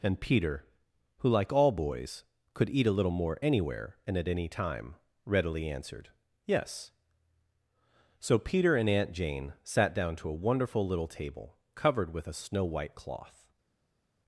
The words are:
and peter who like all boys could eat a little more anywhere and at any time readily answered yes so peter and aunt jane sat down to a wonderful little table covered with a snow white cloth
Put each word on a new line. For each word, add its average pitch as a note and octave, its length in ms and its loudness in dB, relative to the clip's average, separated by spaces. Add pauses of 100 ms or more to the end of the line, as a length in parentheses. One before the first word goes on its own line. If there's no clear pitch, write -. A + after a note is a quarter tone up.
and F#2+ 160 0
peter E2+ 480 0 (500)
who C3 120 0
like G#2+ 240 2
all C#3+ 180 6
boys C#2+ 520 -6 (300)
could A2 160 2
eat C3 180 2
a G#2+ 40 6
little F#2+ 200 4
more F2 300 -2
anywhere D2 560 0 (100)
and G2 80 -2
at F2 120 0
any F2 200 0
time C#2 480 -6 (300)
readily D#2+ 440 2
answered C2 400 -10 (360)
yes - 460 -4 (1300)
so - 200 2
peter F3 380 4
and A2 140 4
aunt G2+ 220 2
jane D2 420 -4 (100)
sat - 300 2
down F2 240 -2
to E2 120 -6
a D#2+ 140 -6
wonderful A#2+ 420 0
little E2+ 220 -2
table - 500 -10 (160)
covered A2+ 400 0
with D#2+ 140 -6
a E2 60 -10
snow G2 300 -2
white D#2+ 320 -4
cloth - 560 -14 (760)